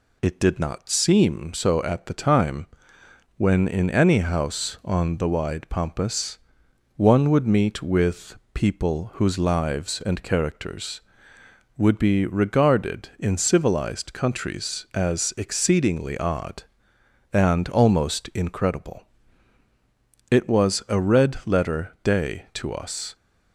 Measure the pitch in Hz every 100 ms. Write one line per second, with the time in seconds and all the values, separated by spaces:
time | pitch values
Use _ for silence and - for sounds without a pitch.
0 | _ _ 92 - 92 - 76 - - -
1 | - 202 127 65 78 - 98 82 - 87
2 | - - - 147 78 67 - - _ -
3 | - - _ _ 95 92 95 95 92 104
4 | 170 131 85 87 73 - - - - 92
5 | 85 82 85 85 78 80 - 90 82 -
6 | 101 - - - _ _ _ _ _ -
7 | 104 123 147 151 123 104 104 - 90 92
8 | 87 85 - - _ - 107 - 87 78
9 | 101 - 101 92 87 85 80 71 - -
10 | - 90 - 90 76 - - - - -
11 | _ _ - - - _ _ - 107 110
12 | 104 98 98 98 101 135 147 123 - -
13 | - - 107 92 - 175 143 82 60 -
14 | - - 127 123 - - - - - 98
15 | 90 85 - - 101 - - 180 123 82
16 | 71 69 85 73 50 - _ _ _ _
17 | _ _ _ 101 92 85 87 - 117 90
18 | 73 - - - 87 - 95 73 - -
19 | _ _ _ _ _ _ _ _ _ _
20 | _ _ _ 123 - 110 98 - - 101
21 | 92 120 135 - - 92 87 78 - _
22 | - 101 73 - - - 73 - - -
23 | - - _ _ _